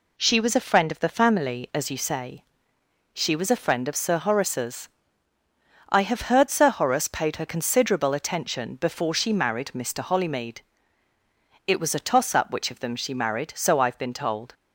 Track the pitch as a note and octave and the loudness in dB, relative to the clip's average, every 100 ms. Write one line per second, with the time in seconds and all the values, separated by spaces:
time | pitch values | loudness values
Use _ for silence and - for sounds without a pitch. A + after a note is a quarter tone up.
0 | _ _ - A3+ A3+ - - F#3+ D#3+ - | _ _ 0 2 2 0 4 2 2 -2
1 | E3 - A#3 G#3 C3+ B2 B2 D3+ C3+ C3+ | -2 2 4 4 0 -6 -4 -4 -4 -6
2 | - C#3 B2+ C#3 _ _ _ _ _ _ | -4 -4 -6 -14 _ _ _ _ _ _
3 | _ - - D#3 F#3+ B3 - B2 B2+ - | _ -6 -2 0 0 0 0 0 -2 -4
4 | - E3 G3 G#3 F#3 - A#2+ - - _ | -2 0 2 0 0 -2 -6 -8 -18 _
5 | _ _ _ _ _ _ _ _ - G3 | _ _ _ _ _ _ _ _ 0 0
6 | F#3+ A#3+ - B3+ C#4+ - C#4+ - D3 C3+ | 2 -4 4 4 4 6 4 4 0 2
7 | - - D#3 - D#3+ E3+ - B3+ A#3+ F#3 | -2 -2 -4 -4 -6 -4 2 2 4 2
8 | C#3 C#3+ - E3+ C3+ - A2+ C3 D#3+ - | 2 0 -2 -6 -4 -6 -8 -2 -4 0
9 | E3 D#3+ A3+ G#3 C3 A2+ C#3 B2+ B2 - | -2 0 0 0 0 -2 -6 -8 -8 -8
10 | - F#3 F3 C3+ A#2 - _ _ _ _ | -2 -2 0 -4 -8 -14 _ _ _ _
11 | _ _ _ _ _ _ - F#3 D#3+ D3+ | _ _ _ _ _ _ -2 0 0 -4
12 | - B3+ - E3 - B2 - A#2+ B2 A#2+ | 2 2 4 0 2 -4 -4 -6 -6 -6
13 | - B2+ A2+ A2 D#3 - - D3+ B2+ - | -6 -2 -2 -2 -6 -2 2 4 2 0
14 | B2 B2 C3 G#2+ A#2+ _ _ | -8 -4 -4 -4 -8 _ _